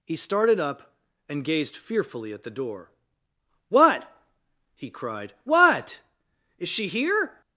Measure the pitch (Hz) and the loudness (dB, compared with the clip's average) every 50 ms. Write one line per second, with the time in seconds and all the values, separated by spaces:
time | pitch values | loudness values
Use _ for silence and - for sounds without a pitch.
0 | _ - 165 156 - - 196 202 220 233 220 190 156 143 139 - - _ _ _ | _ -6 -4 -4 -4 -2 0 2 4 4 4 2 2 -4 -4 -8 -14 _ _ _
1 | _ _ _ _ _ - 147 147 131 151 160 156 147 135 - - - - 226 220 | _ _ _ _ _ -8 -8 -6 -2 -2 -2 0 -2 -4 -8 -14 -10 -4 -2 -2
2 | 165 - - 120 110 107 104 101 - 120 107 131 135 120 104 95 85 _ _ _ | -2 -4 -8 -10 -10 -10 -10 -10 -12 -10 -8 -6 -8 -6 -8 -10 -14 _ _ _
3 | _ _ _ _ _ _ _ _ _ _ _ _ _ _ 202 262 311 311 180 123 | _ _ _ _ _ _ _ _ _ _ _ _ _ _ 6 8 8 8 6 0
4 | - - - _ _ _ _ _ _ _ _ _ _ _ _ _ 143 123 - - | -6 -14 -20 _ _ _ _ _ _ _ _ _ _ _ _ _ -14 -14 -10 -10
5 | 131 120 110 104 104 101 - _ _ 240 311 339 359 339 233 135 - - - - | -8 -8 -8 -8 -10 -12 -14 _ _ 0 4 6 6 6 4 0 -4 -10 -16 -16
6 | _ _ _ _ _ _ _ _ _ _ _ _ 180 170 - - 214 180 151 226 | _ _ _ _ _ _ _ _ _ _ _ _ -4 -2 -2 -2 -2 -2 -2 -2
7 | 269 339 403 427 370 - - _ _ _ _ | 0 0 0 0 -2 -4 -8 _ _ _ _